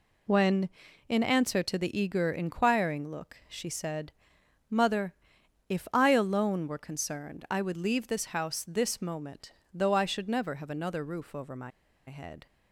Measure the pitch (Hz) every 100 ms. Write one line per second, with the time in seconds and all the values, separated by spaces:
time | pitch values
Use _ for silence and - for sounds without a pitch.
0 | _ _ - 202 190 190 190 - - -
1 | _ 226 233 262 247 190 175 185 180 208
2 | 196 185 170 165 170 - 240 233 170 147
3 | 147 156 - - _ - 175 - 160 156
4 | 156 _ _ _ _ _ _ 220 233 208
5 | 190 _ _ _ _ _ _ 185 - -
6 | 269 262 202 196 208 185 151 151 - 156
7 | - 147 147 - - 196 190 170 190 247
8 | 226 226 - 170 160 - - 165 240 -
9 | 170 160 147 - - _ _ 175 196 196
10 | 196 - 190 240 180 139 151 151 175 170
11 | 147 170 147 147 135 127 127 _ _ _
12 | - 143 85 76 - _ _